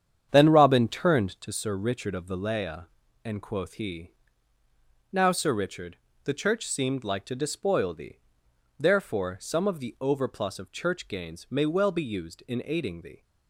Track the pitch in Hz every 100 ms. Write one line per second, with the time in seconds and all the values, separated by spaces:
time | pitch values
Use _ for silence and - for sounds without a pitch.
0 | _ _ _ 139 156 156 143 131 117 -
1 | 180 147 95 - - - 113 95 110 123
2 | 104 92 90 92 104 110 90 78 85 _
3 | _ _ - 104 - 104 90 - 107 82
4 | 85 _ _ _ _ _ _ _ _ _
5 | _ 190 185 180 156 107 95 - 87 -
6 | _ _ - - 196 226 - - 131 135
7 | 104 98 - 127 147 - 196 175 92 80
8 | 64 - _ _ _ _ _ _ 151 98
9 | - 107 90 92 - 160 202 165 123 -
10 | 135 139 127 - 98 - 95 - 175 180
11 | - 95 85 82 - 127 151 175 202 175
12 | 131 101 82 - - 123 - 165 123 85
13 | 80 - _ _